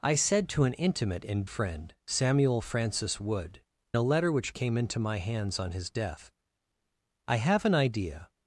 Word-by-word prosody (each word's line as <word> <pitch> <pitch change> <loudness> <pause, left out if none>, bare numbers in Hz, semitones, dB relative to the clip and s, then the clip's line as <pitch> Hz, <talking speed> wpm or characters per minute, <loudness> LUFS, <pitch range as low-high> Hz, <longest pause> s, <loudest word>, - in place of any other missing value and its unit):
I 150 +2 +3
said 195 +6 +4
to 150 - +3
an 130 -2 +2
intimate 125 - -1
and 100 -2 -3
friend, 85 -6 -6
Samuel 130 -2 +3
Francis 110 -3 -2
Wood, 100 -4 -5 0.4
a 115 - +3
letter 155 +7 +3
which 135 -6 -1
came 120 -2 -1
into 120 -1 -2
my 110 -1 -1
hands 100 -1 -3
on 90 -2 -5
his 90 -1 -6
death. - - -6 1.0
"I 120 - +2
have 195 - +3
an 215 -5 +5
idea. 110 - 0
115 Hz, 170 wpm, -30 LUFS, 100-140 Hz, 1.0 s, an